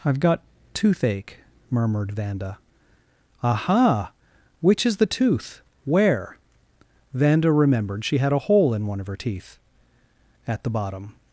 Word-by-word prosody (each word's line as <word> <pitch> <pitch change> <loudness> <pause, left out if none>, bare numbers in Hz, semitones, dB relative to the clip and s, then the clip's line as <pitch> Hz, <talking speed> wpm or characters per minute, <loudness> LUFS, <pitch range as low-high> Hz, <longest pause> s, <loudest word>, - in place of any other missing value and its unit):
"I've 140 -3 0
got 165 +2 +2 0.3
toothache," 125 - -1 0.3
murmured 110 -4 -1
Vanda. 100 -2 -7 0.9
"Aha!... 120 - +2 0.5
Which 195 +8 +3
is 230 -4 +1
the 220 - +4
tooth? 255 +1 -1 0.2
Where?" 185 +7 +2 0.8
Vanda 150 +4 +4
remembered 115 -9 +2
she 145 - +1
had 140 +1 +1
a 140 - +2
hole 195 - +4
in 105 -1 -4
one 100 -1 -5
of 95 - -10
her 100 -1 -8
teeth. 95 0 -8 0.9
"At 115 -2 -5
the - - -3
bottom. 100 -2 -6
120 Hz, 130 wpm, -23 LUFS, 105-165 Hz, 0.9 s, the